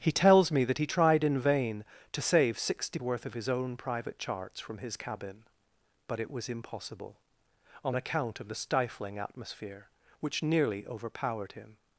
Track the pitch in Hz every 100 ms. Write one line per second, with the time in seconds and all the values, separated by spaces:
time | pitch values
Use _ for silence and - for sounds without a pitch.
0 | - - 190 190 170 143 123 131 151 -
1 | 160 160 151 139 135 143 120 104 - -
2 | - - - 170 127 110 - - - 156
3 | 123 123 135 113 110 127 127 120 135 117
4 | 117 - - 98 95 - - 110 113 -
5 | - 104 98 101 110 _ _ _ _ _
6 | - 113 113 131 113 117 - 104 - 101
7 | 101 - _ _ _ _ _ - 135 123
8 | - 160 120 - 104 110 - 139 123 -
9 | 101 101 101 - 110 - 104 98 - _
10 | _ _ 151 - 156 165 135 101 107 113
11 | 113 - 131 113 98 113 110 107 _